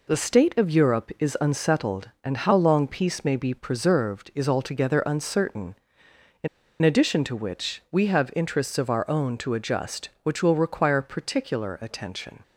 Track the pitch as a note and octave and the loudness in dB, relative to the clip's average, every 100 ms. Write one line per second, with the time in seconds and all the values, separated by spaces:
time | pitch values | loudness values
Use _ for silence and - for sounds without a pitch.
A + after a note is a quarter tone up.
0 | - D3+ - A#3+ E4 - F#3+ D#3 C#3 A2+ | -2 -2 4 4 6 2 2 4 4 2
1 | - - D3+ - D3 C#3 - D#3+ A2+ F#2+ | -2 -4 -2 0 0 0 0 0 0 -4
2 | - _ C3+ C3+ - G3 E3 D3+ C#3+ - | -8 _ -6 -2 2 4 6 4 2 -2
3 | F#3 - D3 C3 B2+ B2+ - B2 F3 E3+ | -2 -2 -2 -2 -2 -6 -6 0 2 2
4 | A2 G2+ - - C#3 C3 B2+ C#3 C3 D3+ | 0 -6 -10 -4 0 -2 -2 -2 0 0
5 | - D3+ - G3+ G3 G#2 F2 F#2+ _ _ | 0 -4 -2 -2 -2 -4 -10 -14 _ _
6 | _ _ _ _ D#3+ _ _ _ D#3+ D#3 | _ _ _ _ -10 _ _ _ 4 4
7 | D4+ E3 C3 A#2 G#2+ F2+ - - _ F3 | 2 0 -2 -4 -6 -6 -8 -10 _ 0
8 | G#3 F3 B2+ - E3 D3+ C3 - B2+ A#2 | 2 2 2 -2 -2 -2 -2 -4 -2 -2
9 | - D#3 C3+ A#2 C3+ A2+ - A#2 - - | 0 -2 -2 -4 -4 -4 -2 -4 -4 -12
10 | - _ D#3 - F3 D#3 D#3+ - D3+ C#3 | -14 _ -6 0 2 2 0 0 2 2
11 | - - - C4+ B3+ A#2+ G#2 F2 A2+ - | -2 -10 -4 -6 -2 -4 -4 -8 -10 -10
12 | F#2+ F#2 - - _ | -10 -10 -14 -18 _